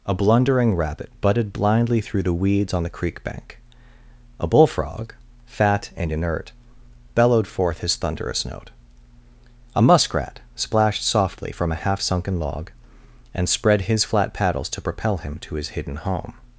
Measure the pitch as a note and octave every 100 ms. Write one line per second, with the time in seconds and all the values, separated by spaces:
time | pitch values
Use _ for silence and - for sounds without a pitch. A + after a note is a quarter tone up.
0 | - F#2 G2+ A#2 B2+ B2+ A#2+ F2 D#2 D2+
1 | - - G2 A2+ G#2+ A2 G#2 A2 A#2 A#2
2 | - G2+ F2+ F2 G2 G2+ G2 F2+ E2 -
3 | F2 - - - - - - - - -
4 | - - - - E2 A#2 D#3 - C#2+ -
5 | A2+ - - - - - G#2 G2+ - -
6 | E2 D#2 E2+ D#2+ - - - - - -
7 | - - B2 A#2 G2+ - F2+ E2 F2 -
8 | D#2+ D#2 - - - - - - - -
9 | - - - - - - - - A#2+ F3
10 | - D#2 - - - - - A2 G#2+ -
11 | - A2 F#2 - - - E2 D#2+ G2+ G2
12 | - F2+ F#2 F2+ D2+ D2+ - - - -
13 | - - - - F2+ - A2 G#2 F#2+ A2
14 | - G#2+ G2+ - F#2+ E2 - - - -
15 | A2 F#2 D2 D2+ - D#2 D2 - D2 C#2+
16 | - F2+ - - -